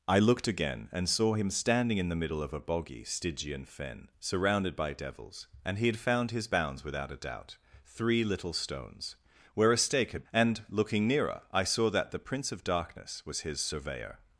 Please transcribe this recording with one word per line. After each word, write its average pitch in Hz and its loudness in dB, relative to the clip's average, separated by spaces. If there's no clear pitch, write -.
I 95 6
looked 117 6
again, 69 -2
and 90 -2
saw 110 4
him 101 0
standing 117 2
in 90 2
the 85 0
middle 78 -2
of 71 -4
a 76 -6
boggy, 76 -4
stygian 71 -6
fen, - -12
surrounded 98 0
by 76 -2
devils, - -10
and 95 -2
he 113 0
had 113 2
found 120 0
his 113 -4
bounds 71 0
without 69 -6
a 69 -10
doubt, 57 -10
three 117 2
little 90 -2
stones, - -8
where 110 6
a 117 6
stake - 0
had 82 -6
and 113 2
looking 107 2
nearer, 101 0
I 95 2
saw 113 2
that 95 0
the 87 -6
Prince - -6
of 92 -12
Darkness - -4
was 76 -8
his 76 -6
surveyor. 69 -6